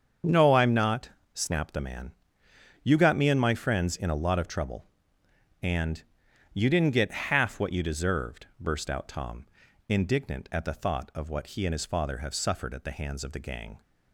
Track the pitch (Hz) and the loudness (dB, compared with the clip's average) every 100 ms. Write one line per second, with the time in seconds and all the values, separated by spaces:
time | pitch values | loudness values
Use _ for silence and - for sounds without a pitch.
0 | _ _ - 170 151 127 123 117 107 117 | _ _ 2 6 8 8 6 4 2 0
1 | - _ _ - - 80 76 76 69 62 | -6 _ _ -10 -2 -2 -2 -6 -6 -8
2 | 64 - _ _ _ - - _ 120 151 | -12 -16 _ _ _ -20 -20 _ 2 6
3 | 165 147 143 139 117 113 - 104 87 - | 6 6 4 4 4 2 2 2 0 -2
4 | 90 76 85 90 80 - 69 57 - _ | -2 0 0 0 -2 -4 -6 -8 -16 _
5 | _ _ _ _ _ _ 92 87 80 80 | _ _ _ _ _ _ -2 0 0 -4
6 | - _ _ _ _ 98 120 175 160 120 | -10 _ _ _ _ -2 2 4 4 4
7 | 104 - - 143 120 - 101 90 82 76 | 0 -2 -2 0 0 -2 -2 0 -2 0
8 | 90 85 60 - - _ 87 76 - 67 | 0 0 -4 -12 -20 _ -4 -4 -4 -6
9 | - - 62 58 - _ - _ - 104 | -6 -8 -8 -10 -18 _ -20 _ -2 0
10 | 87 139 135 65 - 82 80 - 101 69 | 2 0 -2 -10 -6 -6 -4 -4 -2 -4
11 | - 80 78 73 - - 95 80 - 87 | -6 -10 -6 -6 -6 -4 -2 -2 -2 -2
12 | 71 65 78 - - 90 62 65 73 69 | -2 -4 -6 -4 -4 -4 -6 -8 -10 -8
13 | 73 69 67 69 67 60 57 55 _ _ | -8 -8 -8 -10 -10 -10 -12 -16 _ _
14 | _ | _